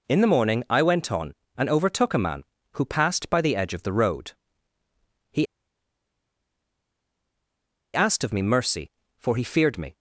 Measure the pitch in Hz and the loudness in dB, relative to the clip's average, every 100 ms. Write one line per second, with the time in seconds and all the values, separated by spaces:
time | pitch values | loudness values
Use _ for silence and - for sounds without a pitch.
0 | - 151 226 151 107 113 - 123 160 175 | 0 2 4 4 4 0 0 2 2 0
1 | - 92 76 - _ - 135 151 190 - | -2 -6 -6 -12 _ -6 0 2 0 0
2 | 247 143 87 71 - _ _ - 139 - | 0 0 -2 -4 -12 _ _ -6 -4 -2
3 | 156 - - 170 156 98 95 90 101 101 | -2 -2 -2 0 0 0 -2 -4 -2 0
4 | 107 71 - _ _ _ _ _ _ _ | 0 -2 -10 _ _ _ _ _ _ _
5 | _ _ _ - 151 _ _ _ _ _ | _ _ _ -4 -4 _ _ _ _ _
6 | _ _ _ _ _ _ _ _ _ _ | _ _ _ _ _ _ _ _ _ _
7 | _ _ _ _ _ _ _ _ _ - | _ _ _ _ _ _ _ _ _ 0
8 | 208 - 113 101 98 123 - - 71 _ | 0 0 -2 -2 2 2 0 -8 -10 _
9 | _ _ - 117 120 165 156 101 69 _ | _ _ -4 -2 0 2 0 0 -10 _